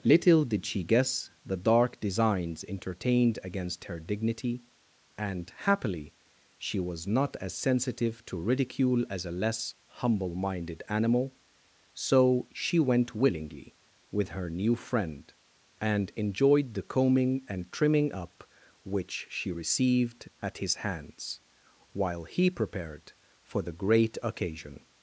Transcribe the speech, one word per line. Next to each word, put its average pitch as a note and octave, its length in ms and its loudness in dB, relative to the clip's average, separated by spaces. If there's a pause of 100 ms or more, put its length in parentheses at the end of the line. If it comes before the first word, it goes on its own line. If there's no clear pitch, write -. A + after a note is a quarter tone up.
Little D#3+ 420 6
did A2 200 -2
she - 160 -2
guess A2+ 480 0 (160)
the F#2+ 120 -2
dark A#2 420 4
designs F#2+ 680 0
entertained A#2 760 0
against F2+ 400 -6
her E2+ 160 -8
dignity, A2+ 640 -4 (520)
and F#2+ 440 -4
happily F#2+ 540 -2 (440)
she - 220 -4
was F2 260 -4
not B2+ 340 0
as F#2+ 140 -6
sensitive A#2+ 720 -2
to E2+ 160 -6
ridicule B2+ 680 0
as F#2 160 -6
a F2 100 -4
less A2 380 -2 (100)
humble G2 480 0
minded F2+ 560 -4
animal, A#2 460 2 (580)
so B2+ 580 4
she - 280 0
went B2 340 2
willingly D#2+ 600 -2 (360)
with G2+ 180 0
her F2+ 200 -4
new F#2+ 240 2
friend, E2+ 600 -4 (460)
and G#2 360 0
enjoyed C3 580 2
the G2+ 80 -4
combing C3 680 2
and F2+ 240 -6
trimming D3+ 400 2
up - 320 -10 (400)
which F#2+ 460 -4
she - 220 -6
received A#2+ 800 0 (120)
at G2 180 -6
his F#2+ 160 -2
hands, D#2+ 680 -8 (500)
while F2 320 -2
he F3+ 260 0
prepared F2 640 -6 (320)
for - 180 -4
the E2+ 120 -6
great A2 500 2
occasion. D#2+ 640 -6 (180)